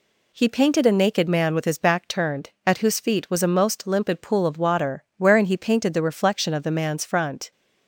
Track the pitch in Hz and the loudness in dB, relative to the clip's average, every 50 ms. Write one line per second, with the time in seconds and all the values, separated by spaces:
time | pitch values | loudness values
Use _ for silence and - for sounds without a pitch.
0 | _ _ _ _ _ _ _ - 247 226 - - 269 302 294 311 254 233 202 190 | _ _ _ _ _ _ _ 0 0 0 2 2 0 2 2 4 4 4 4 4
1 | 190 208 - - 175 170 175 165 165 160 160 160 - 170 156 - - 175 170 175 | 2 2 2 0 0 0 0 0 0 0 0 0 -2 -2 -4 0 0 0 0 0
2 | _ _ - 196 170 156 143 139 143 - _ _ _ 190 185 - 214 220 - - | _ _ -4 -2 -2 -2 -2 -6 -8 -14 _ _ _ 0 0 2 0 -2 -2 0
3 | - 240 220 185 - _ 185 170 185 175 180 180 196 220 - _ - 190 190 202 | -2 -2 -2 -2 -2 _ -2 0 0 2 2 2 2 0 -2 _ -4 -2 -2 -2
4 | 208 - 175 - - - 220 202 180 160 151 160 170 170 175 175 151 135 135 147 | 0 -2 -4 -6 -4 -2 -2 0 0 -2 -2 -2 -2 0 0 0 -2 -4 -6 -10
5 | _ _ _ _ 185 190 208 220 214 180 190 180 - - 220 226 - 190 160 170 | _ _ _ _ 4 4 6 6 4 2 -2 -4 0 0 0 0 0 0 -2 0
6 | 160 160 - - - 196 202 - - 175 156 151 143 160 160 160 160 156 151 151 | -2 -2 -4 0 0 0 0 0 -4 -4 -4 -4 -4 -4 -4 -2 -4 -4 -6 -6
7 | - - - 175 165 143 135 - - - _ _ _ _ _ _ _ | -6 -4 -4 -4 -2 -4 -8 -12 -14 -18 _ _ _ _ _ _ _